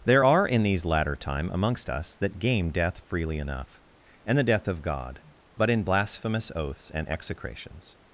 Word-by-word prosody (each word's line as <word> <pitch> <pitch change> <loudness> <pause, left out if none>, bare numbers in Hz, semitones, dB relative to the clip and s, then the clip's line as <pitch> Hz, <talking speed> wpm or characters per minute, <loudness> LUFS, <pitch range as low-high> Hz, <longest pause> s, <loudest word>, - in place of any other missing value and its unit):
There 130 +3 +7
are 165 +10 +7
in 115 -3 +3
these 95 -4 +1
latter 75 -3 +1
time 75 +6 -4
amongst 105 - -1
us 75 +8 -5
that 100 - -3
game 110 -9 +1
death 85 +2 -1
freely 80 -3 -3
enough, 70 -3 -8 0.4
and 125 +6 +3
the 145 - +5
death 110 -5 +2
of 90 -6 -2
God, 65 -4 -6 0.4
but 110 +2 +3
in 115 -3 +3
blasphemous 110 +3 0
oaths 75 -4 -6
and 80 0 -5
execrations. - - -8
95 Hz, 175 wpm, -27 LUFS, 80-110 Hz, 0.4 s, There